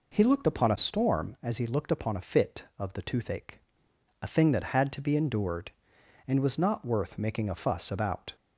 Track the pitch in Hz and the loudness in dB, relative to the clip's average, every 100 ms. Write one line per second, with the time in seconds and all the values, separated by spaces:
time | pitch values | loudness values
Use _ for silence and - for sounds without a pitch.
0 | _ - 226 269 - - 113 104 - 208 | _ 2 4 4 2 2 2 2 0 0
1 | 240 87 87 - 123 117 117 131 - - | 0 0 -2 -6 -6 -2 -2 -2 -2 -2
2 | - 104 - 143 104 - - - 98 - | -2 -4 2 2 2 -4 -18 -8 -8 -6
3 | - 123 - 95 - - _ _ _ _ | -4 -4 -4 -8 -8 -20 _ _ _ _
4 | _ _ - - 160 117 - 131 139 143 | _ _ -2 2 4 4 2 0 0 -2
5 | 143 147 156 110 95 85 - _ _ _ | -2 0 0 0 -2 -4 -8 _ _ _
6 | _ _ - 135 135 143 185 220 120 110 | _ _ -2 2 2 2 0 0 -2 -2
7 | 87 - 107 110 107 87 131 98 - 98 | -2 -4 -4 -2 -4 -2 -2 -2 -4 -2
8 | 107 - - - _ | -2 -2 -8 -18 _